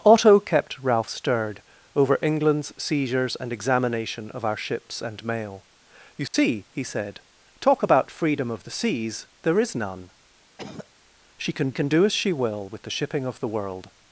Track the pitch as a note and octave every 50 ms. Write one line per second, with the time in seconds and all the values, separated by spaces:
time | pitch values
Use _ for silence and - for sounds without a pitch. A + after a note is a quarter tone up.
0 | - G#3 A3+ G#3+ - A3+ G3+ G3+ G#3 - E3+ C#3+ - - - - B2+ C3 A#2+ A2+
1 | A2+ - - - - C#3+ B2 A2+ A2 G#2+ G2+ - _ _ - _ _ _ _ C#3
2 | C#3 B2 C3+ - - D#3 D#3 D3+ D3+ D3+ D3 D3+ C#3+ - - - - - D#3 C#3+
3 | C3+ A#2+ B2 C3 B2+ B2 - - C3 - B2 G#2+ G2+ C3 C3 B2+ B2+ B2 A#2 A2+
4 | A2+ - - - G#2+ G#2+ - B2 A2 A2 G#2+ G#2 - - A#2+ - _ - - -
5 | - A#2+ G#2+ G#2 G#2+ A2+ A#2 A2+ G#2+ G#2 G2 F#2+ _ _ _ _ _ _ - -
6 | - - _ - C#3+ - - - D4 G3+ A#2+ G2+ - _ _ C3 B2 - - A#2+
7 | G#2 G2+ G2+ - _ _ _ _ _ _ _ _ - C4+ C#4 - - - D#3+ C3+
8 | - - - - E3+ D#3 D3 C3+ B2+ A#2 A2+ G2+ - - - - - A#3 E3+ A#2
9 | A2+ A2+ G#2+ - - _ _ _ - E3 E3 G#3 A#3+ A#3+ - B2 G#2+ F#2+ F#2 F#2
10 | F2+ F#2 _ _ _ _ _ _ _ _ _ - - - - - - _ _ _
11 | _ _ _ _ _ _ _ - - - - - D3 C3+ B2 - D3 C#3+ D3 D#3+
12 | F#3+ G#3+ - - - G3+ F3 C3+ B2+ A2+ G#2 G#2 G2 F#2+ A2 G#2+ - A2+ - -
13 | D3+ C3+ - D3 C3 B2+ A#2 - - A#2 G#2+ A2 G2+ G2 F#2 F#2 F2 - _ _
14 | _ _